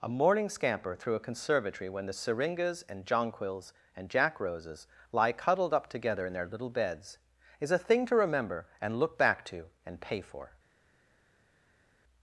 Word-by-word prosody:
A - - -4
morning 190 - +4
scamper 100 - -1
through 115 +5 -3
a 110 - 0
conservatory 120 -4 -1
when 95 +1 -6
the 95 - -5
syringas 175 - -1
and 95 -2 -11
Jonquils 100 -4 -2 0.2
and 95 +1 -12
Jack - - +3
roses 80 -2 -7 0.2
lie 115 - +4
cuddled 175 +3 +2
up 145 - 0
together 115 -6 -2
in 90 - -6
their 90 -1 -4
little 120 +7 -8
beds, - - -3 0.4
is 145 - -3
a 180 - +6
thing 230 +8 +4
to 240 - +3
remember 145 - +2
and 110 +2 -3
look 160 +2 +1
back - - +5
to 85 -3 -11 0.2
and - - -12
pay - - -5
for. - - -15
120 Hz, 165 wpm, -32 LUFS, -, 0.4 s, a